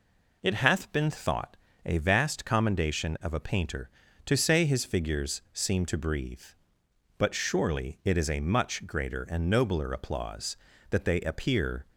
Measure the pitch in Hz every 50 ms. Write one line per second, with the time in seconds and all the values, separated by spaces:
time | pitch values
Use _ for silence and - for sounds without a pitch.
0 | _ _ _ _ _ _ _ _ - 120 107 104 127 135 175 190 - - - 147
1 | 151 156 - - - - 69 57 - - - _ _ _ _ _ _ 85 87 85
2 | 73 92 98 117 143 151 - - - - 120 110 110 110 98 85 80 76 76 -
3 | - 82 80 - - 85 80 82 - - - 98 85 - - 69 64 - _ -
4 | _ _ _ _ - - 143 135 - - 160 165 170 147 135 123 - - - 92
5 | 82 76 76 73 71 69 - - _ _ _ - - - 98 92 87 - - 80
6 | 76 80 78 71 64 62 62 - - - _ _ _ _ _ _ _ _ _ _
7 | _ _ _ _ 107 101 - - - - - 185 165 98 76 67 64 67 71 _
8 | _ 98 87 87 78 78 73 71 73 82 104 123 87 - - - - - - 80
9 | 67 64 62 65 62 - 85 85 82 85 104 120 131 101 92 78 71 65 65 -
10 | - - 78 64 60 53 53 - - - - - - - - - _ - - 95
11 | - 98 85 90 - 80 - - - 147 131 107 73 64 62 67 - _ _